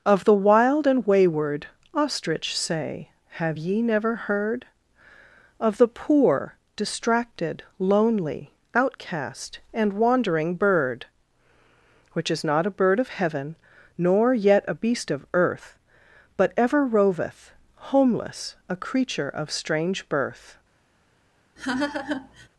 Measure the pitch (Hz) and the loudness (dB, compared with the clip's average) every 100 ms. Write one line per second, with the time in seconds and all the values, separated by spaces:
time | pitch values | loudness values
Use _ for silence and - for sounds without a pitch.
0 | - 202 220 208 202 214 247 294 285 262 | 4 4 4 4 6 6 4 2 2 0
1 | 202 196 185 151 151 147 - _ _ 302 | 2 4 4 2 -4 -6 -10 _ _ -4
2 | 294 - - 156 - - - 160 135 - | -2 -4 -6 -6 -6 -6 -4 -4 -6 -10
3 | 156 _ _ - 165 156 165 208 233 214 | -14 _ _ -6 -6 -4 -2 -2 0 0
4 | 226 233 - 202 208 247 - _ _ _ | -2 -4 -4 -2 -2 -6 -10 _ _ _
5 | - - _ _ _ _ 226 208 233 - | -20 -20 _ _ _ _ -2 4 2 2
6 | - 294 220 139 - _ _ - 208 - | 2 4 4 2 -4 _ _ -8 -8 -4
7 | - 233 240 - 160 143 - _ 185 202 | 0 0 -2 -8 -8 -8 -14 _ 2 4
8 | 226 220 156 - 143 _ _ 233 175 - | 4 0 -4 -8 -12 _ _ -2 -2 -4
9 | - 165 120 - - - _ 247 208 196 | -8 -6 -6 -10 -18 -18 _ -2 -2 2
10 | 233 254 208 160 160 175 202 180 131 120 | 2 2 0 -2 -2 0 2 2 0 -6
11 | - _ _ _ _ _ _ _ _ _ | -14 _ _ _ _ _ _ _ _ _
12 | _ 170 160 160 160 147 196 - 190 202 | _ -8 -4 -4 0 0 -2 0 2 2
13 | 262 - 175 151 143 165 _ - _ - | -2 -2 -2 -2 -8 -12 _ -20 _ -2
14 | 175 196 233 254 196 202 - 165 226 240 | 2 4 2 2 4 4 2 -4 -2 -4
15 | - 143 - 175 160 - - _ _ _ | -4 -8 -2 0 0 -2 -12 _ _ _
16 | _ - _ - 180 - 240 294 269 220 | _ -20 _ -2 0 2 2 2 2 2
17 | 196 165 - - - _ _ _ - 269 | 2 0 -8 -10 -20 _ _ _ 0 2
18 | 262 185 - - - - - 180 - 262 | 4 2 -6 -12 -16 -16 -10 -8 -4 -4
19 | 254 - 143 - 151 - - 156 170 190 | -2 -4 -6 -8 -8 -8 -4 -2 -2 -4
20 | - 147 117 - - - _ _ _ _ | -4 -2 -2 -8 -20 -20 _ _ _ _
21 | _ _ _ _ _ _ 269 254 285 294 | _ _ _ _ _ _ -6 -4 -4 -6
22 | 277 269 - - - | -6 -8 -10 -20 -20